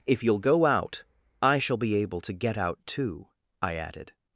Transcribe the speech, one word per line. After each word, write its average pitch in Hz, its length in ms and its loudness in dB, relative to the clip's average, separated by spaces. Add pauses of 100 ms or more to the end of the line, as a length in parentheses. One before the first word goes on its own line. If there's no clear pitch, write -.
"If 127 160 2
you'll 110 160 4
go 156 260 4
out 123 380 0 (400)
I 139 160 4
shall 127 180 0
be 110 160 0
able 98 280 0
to - 120 -8
get 107 240 -2
out 90 300 -2
too," 101 400 -6 (340)
I 90 140 -2
added. 80 380 -10 (220)